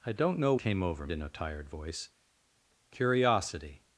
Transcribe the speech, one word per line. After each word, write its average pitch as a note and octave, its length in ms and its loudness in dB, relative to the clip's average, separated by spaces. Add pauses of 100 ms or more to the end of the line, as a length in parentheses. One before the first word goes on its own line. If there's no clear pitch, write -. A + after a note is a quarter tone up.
"I A#2+ 60 -2
don't E3+ 280 0
know C#3 180 4
came G2+ 260 2
over D2+ 260 -2
in D#2+ 120 -4
a D2+ 80 -6
tired D2+ 400 -8
voice. D#2 400 -10 (800)
"Curiosity. B2 880 2 (180)